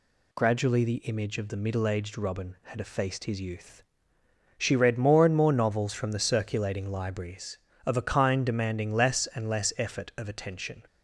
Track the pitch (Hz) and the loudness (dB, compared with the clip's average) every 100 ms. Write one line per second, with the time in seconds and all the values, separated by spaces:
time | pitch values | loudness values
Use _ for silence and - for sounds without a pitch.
0 | _ _ _ - 117 120 135 120 117 117 | _ _ _ 0 2 2 2 2 2 -2
1 | - 110 104 - 107 101 110 113 110 104 | -4 -4 -4 -6 -6 -4 -2 0 0 0
2 | 104 - 101 92 92 92 - - - - | -2 -4 -4 -4 -8 -12 -14 -12 -6 -4
3 | 98 - - 98 92 87 - - _ _ | -4 -6 -6 -6 -6 -10 -16 -20 _ _
4 | _ _ _ _ _ _ - 131 123 120 | _ _ _ _ _ _ 0 6 4 6
5 | 131 156 165 156 156 135 110 107 104 - | 6 8 6 6 4 4 2 0 -4 -4
6 | 110 104 - 117 101 113 98 98 98 95 | -4 -2 0 0 0 -2 -2 -4 -4 -4
7 | 92 95 90 92 - - _ _ - 123 | -4 -6 -10 -12 -16 -18 _ _ -2 -2
8 | - 147 131 131 123 113 113 110 107 110 | 0 2 4 2 0 0 -2 -2 -2 4
9 | 127 127 - - 110 107 101 - 113 - | 4 2 -4 -6 -4 -2 -2 -4 -6 -6
10 | - - 104 104 101 90 - - _ _ | -10 -10 -10 -10 -10 -10 -10 -12 _ _